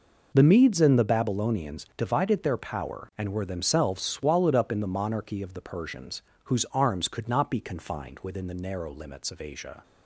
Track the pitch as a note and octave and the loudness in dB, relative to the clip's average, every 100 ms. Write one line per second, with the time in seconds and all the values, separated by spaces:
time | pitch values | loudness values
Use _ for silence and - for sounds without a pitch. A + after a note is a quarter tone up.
0 | _ _ _ C#3 D3 G#3+ C4 E3 D3+ B2+ | _ _ _ 6 8 8 8 6 6 6
1 | A2 A2+ A2 G2 A2 G#2+ D2+ D#2+ - - | 4 2 0 0 0 -2 -4 -10 -14 -8
2 | A#2 C3 F#3+ G#3+ - A#2+ - G#2 D2 A1 | -2 0 0 0 0 -4 -4 -6 -6 -10
3 | - - G#2 G#2 F#2 F2+ F2+ E3 A#2 F#2+ | -14 -6 -4 -4 -4 -4 0 2 2 -2
4 | - - C#3 F3 F3 C3 A2 G#2 G2+ F#2+ | -6 -2 0 2 4 2 2 -2 -2 -2
5 | G#2+ A2 - G2+ F#2+ F2+ - F#2 D#2+ C2 | -2 -4 -6 -8 -8 -10 -10 -8 -8 -10
6 | C2 - _ _ - B2 - C3 C3+ F#2 | -12 -14 _ _ -2 -2 0 0 0 0
7 | E2 - G#2+ B2 C#3 A2+ - F2 - D#2 | -4 -6 -2 -2 0 -4 -6 -10 -8 -10
8 | B1+ C#2 F#2 F#2+ F#2 F2+ F#2 F#2+ D#2+ C#2+ | -10 -12 -10 -8 -8 -6 -6 -6 -8 -10
9 | D2+ C#2 - E2+ D2+ C2+ C2 - _ _ | -14 -10 -12 -10 -12 -10 -14 -16 _ _